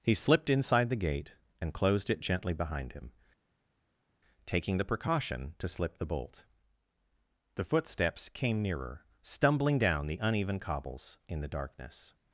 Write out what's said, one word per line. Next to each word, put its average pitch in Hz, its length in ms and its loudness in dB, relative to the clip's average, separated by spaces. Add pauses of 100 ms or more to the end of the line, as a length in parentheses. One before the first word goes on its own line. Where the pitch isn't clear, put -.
He 113 120 4
slipped 156 340 4
inside 127 400 4
the 127 60 0
gate 78 380 -2 (260)
and 80 160 -4
closed 98 340 2
it 113 120 0
gently 90 320 -2
behind 76 400 -4
him, - 180 -12 (1300)
taking 92 320 2
the - 80 2
precaution 95 720 -2
to - 80 -4
slip - 300 -2
the - 80 -4
bolt. 71 400 -6 (1080)
The 95 80 -4
footsteps - 680 0
came 110 320 0
nearer, 67 440 -4 (160)
stumbling 143 560 2
down 78 300 2
the 80 120 -2
uneven 101 380 0
cobbles 69 720 -6
in 78 140 -4
the 73 60 -6
darkness. - 680 -8 (200)